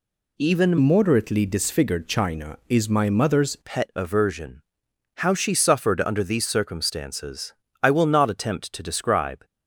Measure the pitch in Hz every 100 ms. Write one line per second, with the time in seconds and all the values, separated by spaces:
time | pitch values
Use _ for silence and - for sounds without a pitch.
0 | _ _ _ _ 151 175 180 170 135 185
1 | 196 123 - 104 101 98 - - 135 87
2 | - - 95 80 76 - _ 120 107 107
3 | 104 101 151 147 143 - - - - -
4 | 87 104 104 85 73 64 _ _ _ _
5 | _ - 170 190 - 175 - 143 110 90
6 | - 107 92 113 - 113 104 82 - 82
7 | 69 - 73 65 - _ _ _ 131 147
8 | 156 151 135 98 120 87 - - 85 -
9 | - 98 71 65 _ _